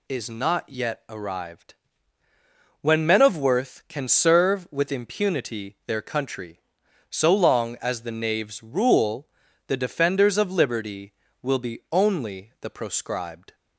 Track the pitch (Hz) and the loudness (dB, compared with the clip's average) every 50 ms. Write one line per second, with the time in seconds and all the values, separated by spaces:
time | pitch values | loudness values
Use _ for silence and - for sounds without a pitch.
0 | _ _ 135 123 107 120 113 113 127 156 175 170 - _ 135 123 120 117 110 _ | _ _ -8 -8 -8 -8 -8 -2 -2 0 0 -2 -4 _ -8 -6 -4 -4 -6 _
1 | _ - 113 107 104 101 95 92 87 85 85 _ _ - - _ _ _ _ _ | _ -14 -12 -8 -6 -6 -6 -6 -8 -10 -12 _ _ -20 -20 _ _ _ _ _
2 | _ _ _ _ _ _ _ _ _ _ _ _ _ _ _ _ - 147 156 160 | _ _ _ _ _ _ _ _ _ _ _ _ _ _ _ _ 2 2 2 4
3 | 156 156 175 226 269 277 190 156 135 135 123 123 131 - - - _ _ - 147 | 4 4 6 6 6 4 4 2 0 2 2 2 -2 -6 -16 -20 _ _ -8 -8
4 | 131 120 - - - 165 165 175 180 190 202 196 175 - - 139 143 - 139 123 | -2 0 0 2 4 4 4 6 4 2 0 -4 -6 -8 -4 -4 -2 -2 -2 -6
5 | 120 - - - 202 202 175 135 - - 120 104 98 98 - _ _ - 110 110 | -6 -10 -6 -2 -2 -2 -2 -2 -4 -6 -10 -8 -10 -10 -14 _ _ -4 -4 -4
6 | - - - 151 139 120 - - 92 85 82 _ _ _ _ _ _ _ _ _ | -4 -4 -4 -4 -4 -4 -10 -12 -12 -14 -14 _ _ _ _ _ _ _ _ _
7 | _ _ - - - 160 190 208 185 156 131 120 117 117 120 - - 123 127 117 | _ _ -4 0 2 4 4 6 6 6 6 4 2 -2 -6 -6 -4 -4 -4 -4
8 | 113 117 113 113 113 110 110 110 107 107 107 - 113 110 120 180 233 254 202 139 | -6 -8 -6 -4 -2 -2 -2 -2 -4 -8 -12 -16 -16 -6 -2 0 4 4 4 4
9 | 113 104 110 131 - _ _ _ _ _ _ _ _ - 135 127 127 120 - - | 4 0 -2 -6 -10 _ _ _ _ _ _ _ _ -4 -2 -2 -2 -6 0 0
10 | 165 175 190 190 202 208 180 202 214 180 185 180 151 123 120 113 107 107 101 98 | 2 2 4 4 2 2 4 0 -2 0 2 2 2 2 2 -4 -4 -6 -8 -10
11 | 98 101 _ _ _ _ _ _ - 127 135 123 117 120 117 - _ _ 160 180 | -12 -14 _ _ _ _ _ _ -2 -2 -2 -2 -2 -6 -10 -10 _ _ 0 2
12 | 208 214 202 160 120 104 98 95 98 113 _ _ - 110 _ - 113 101 - - | 2 2 0 -2 -4 -6 -8 -10 -14 _ _ _ -12 -12 _ -8 -8 -6 -6 -6
13 | - - 107 95 87 85 82 85 95 - _ _ _ _ _ | -6 -4 -6 -6 -6 -8 -10 -16 _ -20 _ _ _ _ _